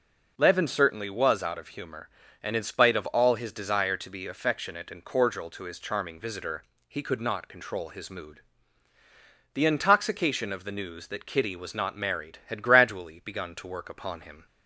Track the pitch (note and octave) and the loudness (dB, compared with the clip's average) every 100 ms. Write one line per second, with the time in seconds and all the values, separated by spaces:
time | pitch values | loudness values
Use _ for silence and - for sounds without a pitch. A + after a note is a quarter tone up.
0 | _ _ _ - D#3 F#3 E3 - C#3+ G#2+ | _ _ _ 4 6 6 2 4 4 4
1 | G2+ G2 C3 G#2 F2 E2+ - - E2+ D#2 | -6 2 4 4 -2 -6 -10 -12 -12 -12
2 | - _ - _ A2 A2+ G#2 - A#2+ A2 | -16 _ -20 _ -4 -4 -4 4 4 4
3 | F#2+ A#2 B2 A#2 A#2 G2 G2 G#2 F#2+ F#2+ | 0 4 4 4 -4 -8 -2 0 0 -2
4 | F#2+ F#2+ F#2 F#2 B2 - - E2+ E2+ F#2 | -6 -10 -10 -4 -4 -2 -8 -10 -12 -14
5 | - C3 B2 G2+ E2 - F2+ E2+ - G#2 | -4 2 2 0 -10 -10 -10 -10 -4 -4
6 | F2+ E2 A2+ G2+ E2+ D#2 _ _ _ C#3+ | -4 -8 -8 -6 -6 -8 _ _ _ -10
7 | - B2 A#2 F#2+ - F#2 - G#2 D#2+ F#2+ | -4 -2 -2 -4 -8 -14 -6 -6 -6 -10
8 | E2+ F#2 D2+ D2+ _ _ _ _ _ _ | -12 -12 -12 -18 _ _ _ _ _ _
9 | _ - - _ _ - D#3 D3+ F#3 G3+ | _ -20 -20 _ _ 0 0 2 6 6
10 | - - D#3+ B2+ G#2 F#2+ F#2+ G2+ F#2 E2 | 4 -2 -2 -2 -4 -6 -6 -6 -6 -10
11 | - G2+ - C#3+ A2 F2+ F2+ G#2+ G2 G2+ | -10 -10 -2 0 0 -6 -8 -4 -4 -2
12 | G2+ F2 D#2 - - A2 A#2 B2+ B2 G2 | -4 -4 -8 -18 -12 -6 8 10 10 2
13 | E2 E2 - G2 F2 E2+ F#2 F2+ - - | -10 -12 -10 -8 -8 -10 -10 -10 -10 -10
14 | F#2+ E2 D#2+ D2+ - _ | -10 -10 -12 -20 -20 _